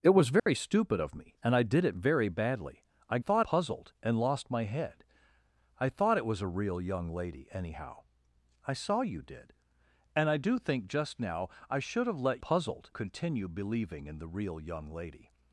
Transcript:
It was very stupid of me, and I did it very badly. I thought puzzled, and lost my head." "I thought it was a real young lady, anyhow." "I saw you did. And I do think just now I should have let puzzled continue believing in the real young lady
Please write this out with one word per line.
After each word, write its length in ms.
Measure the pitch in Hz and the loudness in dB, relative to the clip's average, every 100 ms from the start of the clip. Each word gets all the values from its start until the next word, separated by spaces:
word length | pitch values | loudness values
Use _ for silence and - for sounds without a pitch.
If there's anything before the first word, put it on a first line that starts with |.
It 60 | 170 | 8
was 200 | 190 127 | 8 8
very 260 | 170 208 | 4 4
stupid 440 | 139 - 208 220 92 | 0 2 2 2 0
of 140 | 76 | -2
me, 220 | 80 - _ | -6 -16 _
and 120 | 117 | 2
I 60 | 123 | 2
did 240 | 113 139 | 4 4
it 80 | 170 | 2
very 340 | 87 110 156 104 | 2 2 2 2
badly. 560 | 85 113 127 71 - _ _ _ | 0 -2 -2 -6 -14 _ _ _
I 120 | 120 | -2
thought 260 | 120 214 | 2 2
puzzled, 500 | 220 165 165 - - _ | 4 0 0 -6 -8 _
and 160 | 110 113 | 0 2
lost 320 | 123 139 - | 2 -2 -2
my 140 | 120 | -4
head." 400 | 110 127 - - - _ _ _ _ _ _ _ | -2 -4 -6 -10 -20 _ _ _ _ _ _ _
"I 120 | 131 | -4
thought 260 | - 208 208 | 2 2 2
it 80 | |
was 160 | 113 107 | 0 -2
a 160 | 98 90 | -2 -2
real 240 | 101 90 | -2 -2
young 320 | 90 92 85 | -2 -2 -2
lady, 360 | 85 90 73 - | -4 -6 -8 -10
anyhow." 520 | 98 85 80 69 - _ _ _ _ _ _ - | -8 -8 -8 -14 -16 _ _ _ _ _ _ -8
"I 60 | |
saw 300 | 135 - 214 | -6 -2 -2
you 180 | 240 131 | 0 -6
did. 320 | - 131 - _ _ _ _ _ _ - | -10 -18 -20 _ _ _ _ _ _ 2
And 140 | 156 | 4
I 80 | 151 | 4
do 200 | 185 247 | 2 0
think 280 | - 135 92 | 0 -2 0
just 340 | 147 147 - | -2 -2 -4
now 300 | 107 82 92 - - | -4 -2 -6 -10 -6
I 120 | 139 | -4
should 260 | - 233 240 | -2 -2 -2
have 120 | 165 | 0
let 240 | 127 123 | 0 0
puzzled 500 | - 170 147 - - | 0 0 0 -8 -12
continue 580 | - 101 - 170 135 92 | -8 -8 -4 -4 -2 -4
believing 600 | 82 101 117 104 76 71 | -4 -2 -2 -4 -8 -10
in 100 | 76 | -10
the 80 | 82 | -8
real 340 | 92 101 80 | -4 -4 -6
young 320 | 80 80 76 | -8 -8 -8
lady 380 | 82 85 73 - _ _ | -8 -10 -12 -20 _ _